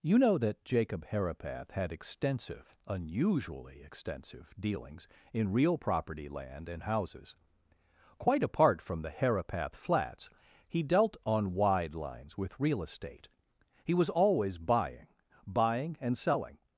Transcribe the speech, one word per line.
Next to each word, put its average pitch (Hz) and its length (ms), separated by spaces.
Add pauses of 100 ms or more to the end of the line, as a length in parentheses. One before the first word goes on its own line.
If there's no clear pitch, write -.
You 175 140
know 226 220
that 107 260
Jacob 107 460
Herapath 92 600
had 90 200
extensive, - 840 (120)
unusually 85 960
extensive, - 760
dealings 90 480 (240)
in 110 200
real 147 260
property 80 540
land 69 400
and 85 140
houses. 107 520 (840)
Quite 269 240
apart 139 400
from 85 200
the 78 100
Herapath 92 640
Flats, 98 540 (360)
he 165 180
dealt 185 420
on 107 280
wide 92 420
lines 69 420
with 95 200
real 139 240
estate; - 460 (560)
he 170 100
was 175 160
always 139 480
buying 82 520 (360)
buying 117 540
and 123 180
selling. - 420 (200)